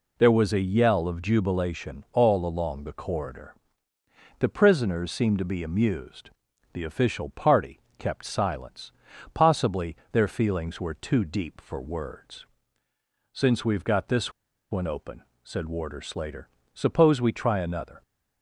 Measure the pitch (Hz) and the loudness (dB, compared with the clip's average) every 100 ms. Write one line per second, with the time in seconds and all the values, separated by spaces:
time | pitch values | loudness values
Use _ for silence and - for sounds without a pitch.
0 | _ _ 120 113 104 101 95 107 117 98 | _ _ 6 6 2 0 0 4 4 4
1 | 85 85 87 113 98 92 90 82 - 69 | 0 -4 0 2 2 0 -2 -4 -12 -14
2 | - 123 117 98 87 85 82 71 73 - | -4 4 4 4 0 -2 -4 -6 -10 -10
3 | - 82 67 - - _ _ _ _ _ | -6 -6 -6 -12 -20 _ _ _ _ _
4 | _ _ - _ 113 - 208 165 113 85 | _ _ -20 _ -4 4 6 6 0 -2
5 | 87 - 117 101 90 95 78 92 117 80 | -4 0 0 2 -2 -4 -2 2 2 0
6 | 65 - - _ _ _ _ - 80 - | -8 -20 -20 _ _ _ _ -8 -8 -2
7 | 123 - 73 - 151 127 - - _ _ | -2 -2 -10 -2 2 2 2 -18 _ _
8 | - - - - 98 69 64 - - _ | -8 -8 -8 -4 -2 -4 -12 -18 -20 _
9 | _ - - - 160 151 117 92 85 - | _ -20 -16 2 4 4 0 -2 -4 -8
10 | _ 120 104 - 110 90 82 - 85 76 | _ 0 0 0 0 0 -4 -8 -10 -8
11 | - 131 85 101 80 - - 78 67 82 | -2 0 0 -4 -6 -12 -12 -10 -6 -8
12 | 69 - _ - - _ _ _ _ _ | -8 -12 _ -20 -20 _ _ _ _ _
13 | _ _ _ - 131 117 113 101 - 101 | _ _ _ 0 2 2 0 -2 0 -2
14 | - 123 - - _ _ _ 98 87 73 | 0 -2 -2 -14 _ _ _ -4 -4 -6
15 | - 60 _ _ - - 80 82 80 73 | -10 -16 _ _ -10 -8 -6 -6 -8 -10
16 | - 82 78 71 - _ _ - 143 - | -10 -8 -8 -10 -18 _ _ -4 -2 4
17 | 160 135 120 - 123 104 85 85 - - | 6 6 2 0 0 0 -2 -4 -8 -18
18 | _ _ _ _ | _ _ _ _